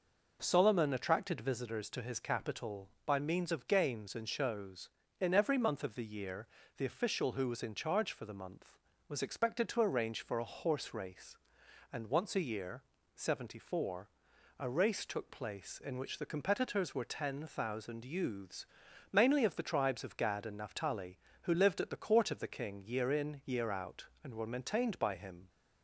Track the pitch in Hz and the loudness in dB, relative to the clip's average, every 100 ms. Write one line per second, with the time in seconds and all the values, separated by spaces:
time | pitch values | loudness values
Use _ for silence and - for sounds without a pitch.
0 | _ _ _ _ - 180 202 190 147 131 | _ _ _ _ 4 8 8 6 4 2
1 | - 170 - 135 120 113 113 110 104 - | 4 2 2 -2 0 -2 -2 -4 -4 -6
2 | 113 - - 123 - - 117 101 92 _ | -6 -6 -2 -2 -2 -4 -6 -6 -10 _
3 | - 143 147 175 175 156 - 196 156 113 | 0 0 2 0 0 -4 2 4 4 0
4 | 104 117 110 - 135 107 98 92 - _ | -6 -6 -6 -2 0 0 -8 -12 -18 _
5 | _ _ 175 185 208 269 220 143 131 117 | _ _ 4 4 4 2 2 0 -4 -4
6 | 113 104 98 95 117 - - - 131 - | -6 -4 -4 -6 -8 -18 -20 -4 -4 0
7 | 240 - 139 135 131 117 117 104 156 190 | -2 2 0 2 -2 0 -4 -4 0 2
8 | 220 - 110 101 92 95 - - _ _ | 0 -6 -8 -8 -8 -10 -20 -20 _ _
9 | _ 147 135 - 226 - 214 240 214 131 | _ -4 -4 0 0 0 -2 2 4 4
10 | 113 113 - 117 117 - 170 143 - 113 | 0 -4 -2 -2 -2 -2 0 0 -2 -6
11 | 92 90 - - _ _ - - - 127 | -6 -10 -20 -20 _ _ -20 -20 -10 -8
12 | 107 151 208 202 143 104 90 123 _ _ | 0 0 2 -2 0 -2 -4 -8 _ _
13 | _ - - 143 117 110 - 175 113 90 | _ -6 -2 -2 -4 -12 -4 -2 0 -4
14 | 104 _ _ _ - - 131 135 214 - | -10 _ _ _ -20 -6 -2 2 2 0
15 | - 156 - - 117 101 - - - 127 | -4 -6 -6 -6 -6 -6 -10 -10 -6 -4
16 | 131 - 139 147 165 202 254 208 170 165 | -6 -6 -4 -2 0 2 2 0 -2 -2
17 | 160 - 143 139 156 - 113 107 107 113 | -4 -4 -4 -4 -6 -4 -2 -4 -6 -10
18 | 123 175 160 98 95 - - - - - | -6 -2 -2 -4 -10 -12 -14 -20 -20 -20
19 | - - 247 294 220 - - 151 135 131 | 0 6 6 6 4 2 0 2 2 0
20 | 120 - 117 104 107 104 104 - 156 110 | -6 0 0 0 -4 -6 -8 -4 -2 -2
21 | 92 90 - - - 170 196 - - 170 | -6 -12 -20 -8 0 6 6 4 -4 -6
22 | - 226 - 123 113 - 110 101 98 127 | 4 6 6 -2 -6 -4 -4 -4 -4 0
23 | 127 147 147 143 - 123 117 95 92 - | 2 2 0 -6 -2 0 0 -2 -4 -10
24 | - _ 135 113 110 123 - 226 247 - | -18 _ -10 -4 -4 -4 0 0 0 2
25 | 107 92 95 87 90 _ _ _ | 0 0 -8 -12 -18 _ _ _